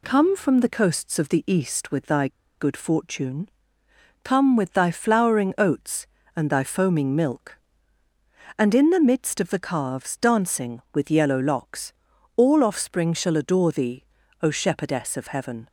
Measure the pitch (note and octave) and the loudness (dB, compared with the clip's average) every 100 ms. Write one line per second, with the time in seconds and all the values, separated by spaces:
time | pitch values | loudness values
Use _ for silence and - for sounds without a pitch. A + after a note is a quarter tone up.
0 | - C4+ E4+ G4 - B3+ A#3 - G3 - | 2 2 4 2 2 2 2 2 0 0
1 | - - D3+ E3 - F#3 B2+ - - C#3 | -6 -4 0 -2 0 -2 -2 -8 -4 -6
2 | - D3 C3+ _ _ _ C#3+ - - D#3+ | 0 0 0 _ _ _ -4 -4 -2 -2
3 | - - C3 C#3 G3 _ _ _ _ _ | -2 -8 -6 -6 -10 _ _ _ _ _
4 | _ _ - C4 C4+ A#3+ F#3+ G3 F3 - | _ _ -2 2 4 2 2 0 0 0
5 | - A3 A#3 G#3+ F#3+ - G3+ C3+ - - | 0 2 4 2 0 0 0 0 -6 -12
6 | - _ _ - D3+ C#3+ C3+ - F#3+ E3 | -12 _ _ -6 0 0 -2 -2 0 2
7 | C3+ C#3+ D#3 A#2 - - _ _ _ _ | 0 0 -2 -4 -14 -20 _ _ _ _
8 | _ _ _ _ - - G#3+ A#3+ D4+ F#4 | _ _ _ _ -18 0 2 4 4 4
9 | C4+ B3+ - - F#3 F#3+ - E3+ C3 C3 | 4 2 -2 -6 -4 -4 -4 -4 -4 -6
10 | - - A#3 A3+ F3+ - A#2+ A#2 _ D3 | -10 -2 2 2 -2 -6 -8 -10 _ -6
11 | C#3+ D#3 D3 C3 C3+ C3 - - - _ | 0 2 2 0 -2 -4 -6 -14 -14 _
12 | _ _ _ - B3+ D4+ A3+ - - F3+ | _ _ _ 2 4 4 2 -2 -6 -2
13 | E3+ E3 F3+ D#3 C#3 F#3 F3 D3+ B2 B2+ | -2 -2 0 -2 0 0 0 0 -4 -6
14 | _ _ _ _ D#3+ C#3+ F#3 D3+ D3 C3 | _ _ _ _ -4 -2 -4 -4 -4 -6
15 | - C#3 - C#3 C3 A#2 A2 | -6 -10 -8 -10 -8 -12 -12